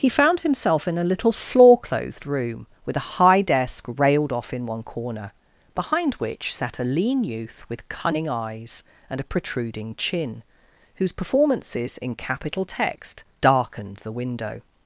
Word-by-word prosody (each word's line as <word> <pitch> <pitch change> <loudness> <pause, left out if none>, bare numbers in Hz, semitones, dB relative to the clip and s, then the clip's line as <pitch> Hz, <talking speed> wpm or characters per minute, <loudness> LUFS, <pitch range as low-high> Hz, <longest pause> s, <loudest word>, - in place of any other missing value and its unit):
He 265 - +4
found 305 +6 +4
himself 260 - +2
in 170 -1 -2
a 175 - -1
little 185 +6 +1
floor 245 +2 +8
clothed 245 - -7
room, 125 -5 -5 0.2
with - - -3
a - - -5
high 185 +2 +7
desk 130 -9 +4
railed 140 +3 +2
off 120 0 -6
in 125 -1 -6
one 115 -1 -7
corner, 110 -3 -9 0.4
behind 295 - -1
which - - -4
sat 120 -2 -4
a - - -2
lean 185 - 0
youth 115 - -8
with 115 -1 -10
cunning 160 -1 -3
eyes 115 -2 -2 0.3
and 135 0 -5
a 140 - -14
protruding 115 - -5
chin, 150 -11 -3 0.5
whose 190 -2 0
performances 260 - +1
in 125 -1 -7
capital 150 +11 -5
text - - -3 0.2
darkened 115 -6 +1
the 110 +2 -11
window. 120 -2 -7
135 Hz, 160 wpm, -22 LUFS, 120-185 Hz, 0.5 s, floor